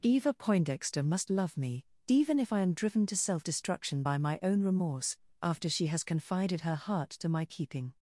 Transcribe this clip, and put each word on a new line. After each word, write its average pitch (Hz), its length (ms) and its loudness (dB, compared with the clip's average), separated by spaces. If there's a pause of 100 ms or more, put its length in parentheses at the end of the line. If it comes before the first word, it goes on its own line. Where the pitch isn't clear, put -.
Eva 254 300 4
Poindexter 151 680 0
must 165 260 0
love 190 260 0
me, 127 300 -4 (220)
even 285 320 4
if 247 120 0
I 208 100 2
am 180 120 2
driven 214 320 2
to 196 100 -6
self 180 300 0
destruction 147 640 -2
by 143 160 2
my 147 240 0
own 196 180 2
remorse, 180 560 0 (240)
after 165 300 -2
she 165 160 0
has 160 160 -2
confided 180 580 -2
her 160 140 -2
heart 156 340 -4 (120)
to 170 80 -2
my 160 180 0
keeping. 131 480 -8 (200)